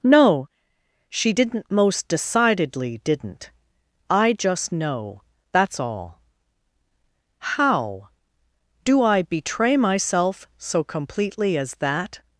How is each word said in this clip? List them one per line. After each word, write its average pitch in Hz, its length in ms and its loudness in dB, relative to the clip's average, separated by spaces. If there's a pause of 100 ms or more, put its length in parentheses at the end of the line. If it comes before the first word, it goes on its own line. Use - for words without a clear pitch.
"No, 247 440 6 (640)
she - 240 -2
didn't 233 380 -2
most 202 380 2
decidedly 160 960 0
didn't. 131 460 -4 (580)
I 214 240 2
just 190 400 -4
know, 123 500 -6 (300)
that's 190 260 0
all." 104 420 -8 (1160)
"How? 120 720 -2 (760)
Do 269 180 4
I 208 200 4
betray 220 540 -2
myself 190 720 0 (100)
so - 260 -2
completely 190 760 -4
as 135 180 -6
that?" 151 440 -4 (200)